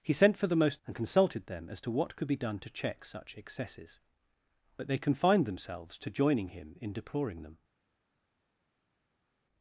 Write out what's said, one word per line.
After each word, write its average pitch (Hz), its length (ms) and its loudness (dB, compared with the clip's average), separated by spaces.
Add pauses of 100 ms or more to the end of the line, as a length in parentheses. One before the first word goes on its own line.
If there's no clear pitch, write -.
He - 120 0
sent 202 240 8
for 202 100 0
the 175 80 2
most 156 300 4
and 104 100 -10
consulted 143 520 2
them 85 220 -8
as 107 120 -10
to 120 100 -6
what 135 260 -2
could 143 120 -4
be 143 80 0
done 110 240 -4
to 113 100 -14
check - 340 -6
such - 320 -14
excesses; - 640 -12 (800)
but - 80 -6
they 135 120 0
confined 170 460 4
themselves 87 540 -8
to - 120 -8
joining 123 400 2
him 78 300 -16
in 104 140 -6
deploring 107 480 -6
them. 78 160 -16 (2000)